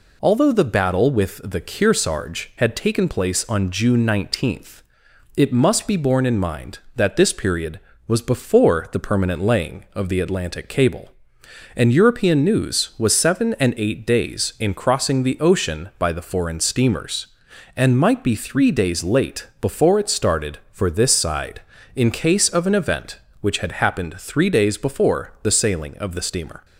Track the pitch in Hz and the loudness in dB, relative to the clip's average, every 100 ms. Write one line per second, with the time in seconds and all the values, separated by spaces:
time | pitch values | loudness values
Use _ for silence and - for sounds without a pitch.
0 | _ _ 170 226 294 220 135 101 92 90 | _ _ 0 4 4 4 2 2 2 2
1 | 131 120 95 - 101 92 - - 214 - | 4 4 0 -4 -8 -8 -8 0 2 2
2 | - 78 - 87 - - 117 - - 214 | 0 -4 -6 -10 -12 -2 -2 0 -2 0
3 | 180 - 92 92 - 104 95 92 120 120 | -2 0 0 -2 -2 0 0 0 2 2
4 | 113 104 - - 131 - - - _ _ | 2 0 -2 -4 -2 -4 -12 -20 _ _
5 | _ _ _ - 139 123 156 220 - 196 | _ _ _ 2 2 4 4 2 0 0
6 | 135 131 131 110 87 76 62 - - - | 2 2 2 0 -2 -4 -12 -18 -12 -2
7 | 101 - 196 - 98 85 80 80 _ _ | 0 4 2 2 -2 -2 -4 -10 _ _
8 | - 117 - 120 - 226 226 82 82 95 | -2 -2 0 -4 2 4 4 2 -2 -8
9 | - 101 92 82 101 117 80 - - 95 | -2 0 0 -2 0 0 -2 -12 -12 -8
10 | 92 92 87 95 90 85 - - 131 - | -4 -2 -2 -4 -6 -10 -8 0 0 0
11 | - _ _ _ - - - - 120 131 | -16 _ _ _ -20 -20 -16 0 2 6
12 | 226 240 185 156 160 208 82 - - - | 4 4 2 2 2 0 -2 -4 -6 -2
13 | 110 - 160 185 226 220 127 - 107 - | 0 2 0 0 -4 0 -2 0 -4 -4
14 | 110 117 67 - - - 107 92 - 135 | 0 0 0 -6 -8 -4 -6 -2 -2 0
15 | - 135 127 - 160 190 - 78 90 _ | 0 0 0 2 2 2 0 -6 -10 _
16 | 87 82 - 92 85 82 - - 127 87 | -2 -2 -4 -4 -4 -4 -4 0 0 0
17 | - - - _ _ - - - 131 123 | -4 -10 -10 _ _ -20 -14 0 2 4
18 | 185 254 131 107 - 269 269 135 92 85 | 2 2 -2 -4 -2 2 2 2 0 -2
19 | 85 127 85 - - _ 101 - 160 208 | 0 0 0 -8 -16 _ -6 2 2 4
20 | 208 - 101 80 76 76 _ - 92 80 | 0 -2 0 0 -4 -12 _ -4 -2 2
21 | 131 - 85 73 65 - - - - - | 2 2 0 -4 -8 -14 -20 -20 -14 0
22 | 117 - 165 202 - 170 180 202 143 78 | 0 2 0 2 2 0 0 0 0 -6
23 | - - _ - 104 - 85 - 107 - | -8 -20 _ -4 -2 -2 -6 -2 -2 -2
24 | 85 95 - 143 196 139 104 104 139 - | -8 -10 -6 0 2 2 2 0 -6 0
25 | 143 78 - - 107 - 110 85 73 - | 0 0 -6 -6 -2 0 0 -2 -8 -8
26 | 101 85 - 92 69 - _ | -8 -6 -6 -8 -8 -16 _